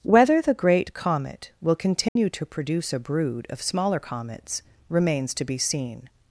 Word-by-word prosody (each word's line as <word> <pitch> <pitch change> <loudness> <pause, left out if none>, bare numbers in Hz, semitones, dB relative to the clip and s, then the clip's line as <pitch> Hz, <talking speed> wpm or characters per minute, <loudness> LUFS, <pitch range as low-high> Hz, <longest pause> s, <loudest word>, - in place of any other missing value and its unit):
Whether 260 +9 +8
the 285 -4 +2
great 180 -2 +3
comet 160 -7 -3
will 165 -1 +3
continue 205 +5 +1
to 155 - -6
produce 155 +2 -3
a 135 - -1
brood 130 -2 -3
of 125 - -9
smaller 185 -1 0
comets 115 -4 -7 0.3
remains 160 -6 +1
to - - -2
be 130 -2 -5
seen." 130 -3 -2
160 Hz, 160 wpm, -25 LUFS, 130-185 Hz, 0.3 s, Whether